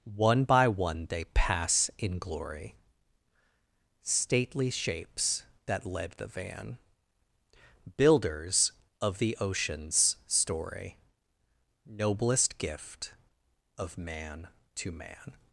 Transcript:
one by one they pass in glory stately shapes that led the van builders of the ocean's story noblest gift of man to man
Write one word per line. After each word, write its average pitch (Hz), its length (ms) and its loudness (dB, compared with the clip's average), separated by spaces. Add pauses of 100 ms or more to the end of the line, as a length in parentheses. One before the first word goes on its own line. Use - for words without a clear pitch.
one 110 420 4
by 127 220 6
one 85 400 0
they 82 180 -4
pass - 720 2
in 92 200 -2
glory 78 580 -8 (1300)
stately 127 720 0
shapes - 720 -4 (240)
that 95 180 -4
led 87 320 -6
the 104 100 -8
van 101 520 -10 (1160)
builders 92 760 4 (300)
of 98 160 0
the 113 220 0
ocean's 80 800 0 (100)
story - 720 -4 (880)
noblest 107 720 0
gift - 560 -10 (640)
of 90 200 -8
man 80 500 -10 (280)
to - 160 -8
man - 420 -14 (200)